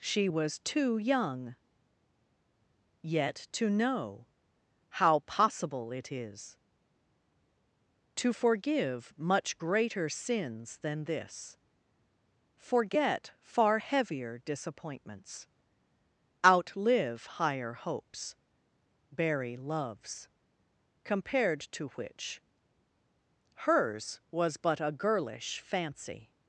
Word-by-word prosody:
She 205 -2 +2
was 160 -4 0
too 265 -7 +1
young 180 - 0 1.5
yet 160 -3 0 0.2
to 225 -2 +1
know 205 - 0 0.6
how 160 -2 +6
possible 150 - +1
it 130 +3 -8
is 115 -7 -10 1.6
to 245 - +2
forgive 230 - +1
much 185 +7 +1
greater 185 -2 +1
sins 125 - -4
than 150 0 -4
this, 160 - -7 1.0
forget 245 +4 +1
far 220 -2 +4
heavier 160 - -1
disappointments, 140 - -10 1.0
outlive 185 - +5
higher 135 -8 0
hopes, - - -7 0.8
bury 140 -6 0
loves 135 -4 -6 0.8
compared 200 - +1
to 150 - -7
which - - -8 1.2
hers 105 0 +2
was 165 -2 +1
but 165 -2 +1
a 150 0 0
girlish 200 +3 -1
fancy. 155 - -6
160 Hz, 80 wpm, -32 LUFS, 130-210 Hz, 1.6 s, how